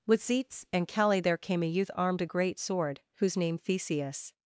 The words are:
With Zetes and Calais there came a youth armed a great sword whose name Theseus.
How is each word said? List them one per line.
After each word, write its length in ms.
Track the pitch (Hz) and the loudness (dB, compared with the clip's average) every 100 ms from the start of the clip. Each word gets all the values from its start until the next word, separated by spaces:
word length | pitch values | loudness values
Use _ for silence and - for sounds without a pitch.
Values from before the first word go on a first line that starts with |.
| - | 4
With 140 | 220 | 2
Zetes 440 | - 254 262 - - | 4 0 0 -14 -4
and 140 | 185 175 | -2 0
Calais 340 | 220 208 196 | 2 4 4
there 160 | 175 170 | 2 0
came 240 | - 175 | 0 0
a 60 | 165 | 2
youth 240 | 175 196 | 0 -2
armed 260 | - 185 180 | 0 0 0
a 40 | |
great 360 | 170 175 185 - | -2 0 -2 -2
sword 420 | - 185 151 139 _ | -4 -2 -2 -6 _
whose 220 | _ 190 185 | _ 0 2
name 200 | 170 165 | -2 -2
Theseus. 760 | - 185 - 151 139 - - _ _ | -2 -2 -2 -4 -4 -8 -14 _ _